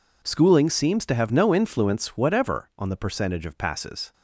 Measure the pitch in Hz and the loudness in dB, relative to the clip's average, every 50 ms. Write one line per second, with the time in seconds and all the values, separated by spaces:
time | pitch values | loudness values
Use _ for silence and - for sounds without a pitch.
0 | _ _ _ _ _ - - - 156 190 180 147 147 160 - - 147 151 196 233 | _ _ _ _ _ -8 2 4 6 6 6 6 4 2 0 0 0 0 0 -2
1 | - - 139 117 117 107 117 147 202 226 165 190 226 - - 123 107 101 101 - | -2 -2 0 0 0 2 2 2 4 4 2 2 0 0 0 0 0 0 0 -2
2 | - - - - 120 151 190 240 269 - 78 60 - _ _ - 101 95 95 - | -6 -10 -4 -2 -2 0 0 0 -2 -2 -4 -6 -8 _ _ -8 -6 -6 -6 -4
3 | - 95 - - 107 92 90 85 78 85 - _ - 82 78 - - - - - | -6 -8 -4 -4 -4 -4 -4 -4 -6 -10 -8 _ -6 -6 -6 -6 -10 -12 -12 -12
4 | - - _ _ | -14 -14 _ _